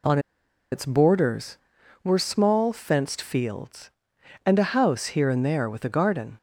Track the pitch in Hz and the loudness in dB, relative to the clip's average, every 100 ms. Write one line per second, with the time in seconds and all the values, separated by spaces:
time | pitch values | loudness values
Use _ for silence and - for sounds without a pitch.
0 | 151 143 - _ _ _ _ 131 139 131 | 2 0 -2 _ _ _ _ -8 -2 4
1 | 156 190 131 110 - - _ _ _ _ | 4 4 2 -2 -10 -20 _ _ _ _
2 | 185 185 - - 202 214 226 226 - 147 | -2 0 0 2 2 2 0 -6 -2 0
3 | 131 - - 135 117 101 - - - _ | 0 -8 -4 -4 -4 -8 -12 -18 -20 _
4 | _ _ - - - 196 190 254 233 120 | _ _ -20 -4 2 2 2 2 2 0
5 | - 151 139 127 135 156 113 110 123 151 | -2 0 2 2 0 0 -4 -4 -4 0
6 | 196 175 110 113 | 0 -2 -8 -12